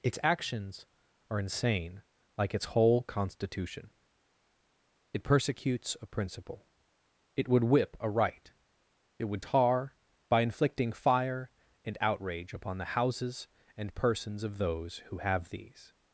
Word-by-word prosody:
Its 125 - 0
actions 115 - 0 0.4
are 105 -2 -1
insane 95 -2 -1 0.3
like - - 0
its - - -1
whole 115 +2 +6
constitution. 100 -4 -6 1.2
It - - -4
persecutes 135 -2 +2
a - - -13
principle; 100 -4 -7 0.7
it 135 - 0
would 125 -1 +6
whip 135 +5 +5
a 110 - -2
right; 105 -2 0 0.7
it - - -2
would 105 -3 -4
tar 125 +5 +3 0.3
by 115 -1 +7
inflicting 120 0 +1
fire 130 +2 +1 0.3
and 110 -1 -6
outrage 95 -4 -1
upon 95 0 -7
the 90 - -5
houses 125 +1 -1 0.3
and 105 -3 -7
persons 110 -3 -1
of 100 -2 -5
those 85 -3 -3
who 95 - -9
have 95 -2 -1
these. - - -14
110 Hz, 130 wpm, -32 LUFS, 95-125 Hz, 1.2 s, by